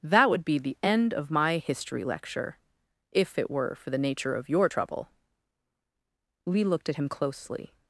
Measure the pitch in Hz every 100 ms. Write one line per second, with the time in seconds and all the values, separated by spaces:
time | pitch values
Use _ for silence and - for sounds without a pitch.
0 | 156 208 269 202 160 147 135 - 190 220
1 | 233 - 147 151 156 165 - 135 - 123
2 | 127 95 - - - - _ _ _ _
3 | _ 190 185 - - 139 127 - - 135
4 | 139 135 135 120 120 165 180 - - -
5 | - _ _ _ _ _ _ _ _ _
6 | _ _ _ _ - 190 196 170 - 151
7 | 143 - 143 - - - - _